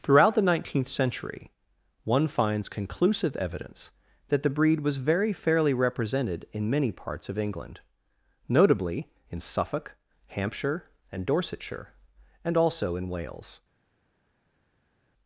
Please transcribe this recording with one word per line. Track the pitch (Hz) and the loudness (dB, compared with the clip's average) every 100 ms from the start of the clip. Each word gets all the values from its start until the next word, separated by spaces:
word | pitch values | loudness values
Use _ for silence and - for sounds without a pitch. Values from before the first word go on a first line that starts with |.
Throughout | - 143 185 | 8 8 8
the | 208 | 6
nineteenth | 190 165 - 143 127 | 2 0 0 -2 -2
century, | - 131 - - - - _ _ _ _ _ | 0 0 0 -8 -10 -14 _ _ _ _ _
one | - 127 156 | 0 2 2
finds | - 107 107 101 | 2 2 0 -2
conclusive | - 98 - 185 214 156 | -6 -8 0 0 2 -2
evidence | - 90 78 - - - _ _ _ _ | -2 -6 -6 -10 -14 -18 _ _ _ _
that | 143 | 0
the | 143 | 0
breed | 147 156 156 | 2 2 2
was | 147 139 | 0 -2
very | 131 170 220 | 0 0 0
fairly | 190 - 160 151 | -2 0 2 2
represented | 127 127 - 110 131 117 85 - | 2 0 0 -2 0 0 -4 -6
in | 107 107 | -4 0
many | 143 131 | 0 0
parts | - - 78 - | -2 -8 -8 -6
of | 101 | -4
England, | 104 92 58 - _ _ _ _ _ _ - | -4 -6 -10 -16 _ _ _ _ _ _ 0
notably | 123 190 117 87 98 - _ _ | 4 6 4 2 -4 -8 _ _
in | 85 | -8
Suffolk, | - - - 147 - - _ _ _ | -4 -2 -2 -4 -8 -20 _ _ _
Hampshire, | - 101 - 139 170 - _ _ | -6 -4 -4 -4 -6 -10 _ _
and | 95 | -8
Dorsetshire, | 98 156 180 - - - - _ _ _ - _ | -2 -2 -2 -10 -10 -12 -14 _ _ _ -20 _
and | 170 | -2
also | 165 165 - 92 | 2 2 0 -2
in | 87 92 | -2 -4
Wales. | 90 80 50 - - _ _ _ _ _ _ _ _ _ _ _ _ _ _ _ _ | -6 -8 -10 -14 -16 _ _ _ _ _ _ _ _ _ _ _ _ _ _ _ _